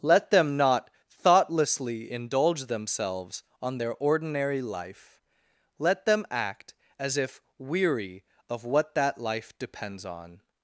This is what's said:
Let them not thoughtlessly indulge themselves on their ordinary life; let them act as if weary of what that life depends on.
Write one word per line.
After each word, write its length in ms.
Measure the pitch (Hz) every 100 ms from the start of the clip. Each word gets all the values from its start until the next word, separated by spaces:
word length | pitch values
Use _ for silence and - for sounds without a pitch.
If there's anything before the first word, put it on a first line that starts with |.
Let 300 | 147 185 -
them 260 | 196 151 143
not 320 | 139 123 - _ _
thoughtlessly 1000 | _ 185 180 143 165 147 - 127 113 113
indulge 540 | 123 120 135 160 160
themselves 800 | 127 113 107 - 101 92 92 - _ _
on 160 | 127 131
their 160 | 117
ordinary 680 | - 147 160 160 147 139 139
life; 600 | 120 92 87 98 - _ _ _ _ _ _ _
let 280 | 156 190
them 200 | - 214 -
act 420 | 120 104 - - _ _ -
as 200 | 139 135
if 240 | 131 - _ _
weary 680 | 135 180 180 127 98 92 _ _ _
of 160 | 120
what 300 | 120 143 151
that 260 | 156 139 -
life 380 | 113 113 - -
depends 480 | 123 - 104 98 95
on. 360 | 85 85 87 _ _